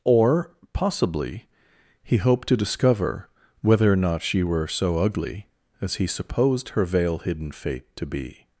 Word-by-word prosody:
Or 125 +9 +5 0.2
possibly 90 - -2 0.6
he - - +2
hoped 125 +2 +2
to 130 - +5
discover 105 -1 +1 0.3
whether 110 -1 +6
or - - +5
not 85 -3 0
she 95 -2 +1
were 85 -3 -1
so 85 +1 0
ugly 105 +2 -2 0.3
as - - -3
he - - -1
supposed 130 +1 0
her 105 - +1
veil 85 -2 0
hidden 80 -4 -5
fate 65 -2 -8
to - - -6
be. 65 -3 -9
100 Hz, 155 wpm, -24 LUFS, 85-120 Hz, 0.6 s, whether